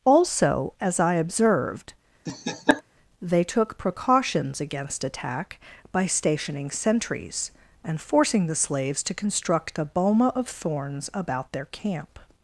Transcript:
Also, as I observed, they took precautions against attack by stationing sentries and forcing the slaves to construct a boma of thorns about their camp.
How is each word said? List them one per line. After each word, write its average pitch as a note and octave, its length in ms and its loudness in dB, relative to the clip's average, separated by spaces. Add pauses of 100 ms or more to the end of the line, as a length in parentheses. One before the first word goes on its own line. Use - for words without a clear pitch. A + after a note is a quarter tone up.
Also, D#3 760 4
as F#3 180 0
I F3 140 4
observed, F3 800 0 (1300)
they F3 220 2
took A3 340 0
precautions F3+ 800 0
against C#3 460 -6
attack C3 540 -6 (340)
by F#3 140 2
stationing D3 640 -2
sentries - 800 -2 (340)
and D#3+ 160 -4
forcing B3 460 2
the D#3 80 -2
slaves C#3 480 -2
to - 100 -6
construct - 640 -2
a D#3 80 -2
boma G#3 500 2
of B3+ 120 -2
thorns C#3 680 -6
about C3+ 380 -4
their C#3 140 -6
camp. - 540 -8 (240)